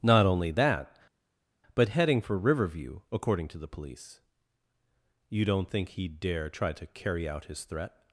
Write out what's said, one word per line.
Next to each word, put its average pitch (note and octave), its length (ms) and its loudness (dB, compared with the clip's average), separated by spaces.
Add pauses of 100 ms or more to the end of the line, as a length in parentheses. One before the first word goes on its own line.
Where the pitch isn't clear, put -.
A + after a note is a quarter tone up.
"Not A2+ 220 8
only F2+ 260 2
that, F#2+ 460 0 (760)
but A#2+ 140 4
heading D3+ 300 2
for G#2 180 -2
Riverview, F2 640 0 (100)
according F#2 380 -2
to - 80 -14
the D2+ 100 -10
police." - 540 -14 (1040)
"You G#2+ 160 -2
don't G2 260 0
think G2 200 -4
he'd E2 320 -8
dare E2 260 -4
try E2+ 240 -4
to E2 220 -12
carry E2+ 340 -4
out D2+ 180 -8
his - 200 -12
threat?" E2 320 -10 (140)